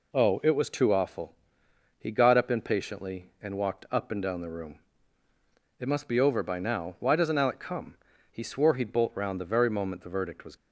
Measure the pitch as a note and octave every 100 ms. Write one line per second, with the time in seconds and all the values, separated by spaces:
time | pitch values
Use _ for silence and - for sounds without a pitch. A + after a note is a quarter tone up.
0 | _ C#3 A2 F#2+ D#3 C#3+ C#3+ - A#2+ G2
1 | F2+ - E2 _ _ _ _ _ _ _
2 | A#2+ A2 B2 B2 - A#2 - G#2 - G2
3 | F#2+ F#2 F2 _ G#2 G2 G2 - - B2+
4 | - G#2 F#2+ F2+ E2+ E2 D#2 D2 _ _
5 | _ _ _ _ _ _ _ _ B2+ C#3+
6 | - A#2+ C#3 A2+ F2+ F2+ G2 A2 E2+ -
7 | B2 D#3 D#3+ D3+ C3+ - - F3 D#2 -
8 | _ _ _ - A2+ - D3+ B2+ A2 A#2+
9 | A#2 - G2+ F#2 F2 A2+ A#2+ G#2+ F#2+ F2
10 | F2 F#2+ F2+ E2 E2 - _